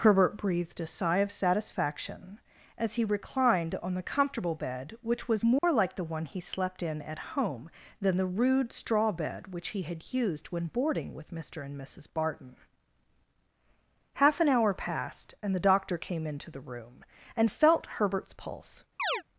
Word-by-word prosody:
Herbert 205 -3 +7
breathed 175 -5 -2
a 165 - -4
sigh 170 +2 +1
of 200 0 +2
satisfaction, 185 0 -1 0.4
as 225 -2 -2
he 235 -1 +2
reclined 205 -4 +2
on 180 +1 -2
the 185 - -2
comfortable 270 - 0
bed, 130 - -6
which 235 +1 -1
was 225 -2 +2
more 275 +9 +5
like 205 -8 +2
the 180 - -2
one 160 0 -4
he 160 +5 -7
slept 185 +1 -3
in 155 -2 -3
at 155 +1 -8
home 165 - -2 0.3
than 190 -2 +3
the 190 - +2
rude, 245 +7 +2
straw 220 -1 +2
bed 175 +2 -6
which 175 -1 -4
he 200 -3 -3
had 165 +4 -8
used 200 - -1
when 170 0 -2
boarding 270 - -1
with 155 +2 -12
Mister 160 -2 -7
and 140 +1 -9
Missus 140 +4 -9
Barton. 155 -5 -3 1.6
Half 290 +3 +6
an 335 - +5
hour 235 -7 +5
passed, - - -5
and 200 -2 0
the 185 +1 +1
doctor 190 -2 +4
came 165 -1 -4
into 150 +1 -6
the 135 -4 -11
room, 120 0 -12 0.3
and 225 -2 +4
felt 320 +7 +5
Herbert's 195 -2 0
pulse. - - -10
185 Hz, 170 wpm, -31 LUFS, 160-225 Hz, 1.6 s, Herbert